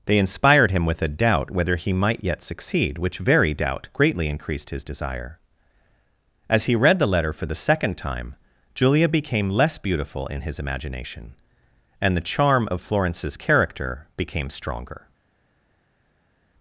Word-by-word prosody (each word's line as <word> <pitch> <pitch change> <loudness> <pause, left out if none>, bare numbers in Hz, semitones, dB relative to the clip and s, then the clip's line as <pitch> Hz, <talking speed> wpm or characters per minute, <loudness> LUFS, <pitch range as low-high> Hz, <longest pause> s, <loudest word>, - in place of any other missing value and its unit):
They 105 - +3
inspired 110 +5 +6
him 90 -3 0
with 80 0 -2
a 80 - +1
doubt 105 +9 +1
whether 90 -1 0
he 90 +3 -3
might 105 +4 0
yet 90 -3 -3
succeed, - - -2
which 90 +1 -4
very 75 - +4
doubt - - -4
greatly 140 - +2
increased 75 0 -6
his - - -6
desire. 65 -2 -8 1.1
As 110 0 +4
he 120 - +2
read 150 - +5
the 150 - +3
letter 85 -5 0
for - - -8
the - - -6
second - - +1
time, 60 -3 -8 0.4
Julia 145 +6 +4
became 145 -11 -1
less 130 +11 +3
beautiful 90 -7 -5
in 70 -1 -8
his - - -6
imagination, 65 -3 -8 0.7
and 95 -2 +2
the 85 - -3
charm 135 -6 +3
of 90 - -4
Florence's 90 -4 -1
character 65 +2 0
became 70 - -5
stronger. 60 -3 -8
90 Hz, 150 wpm, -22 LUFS, 75-115 Hz, 1.1 s, inspired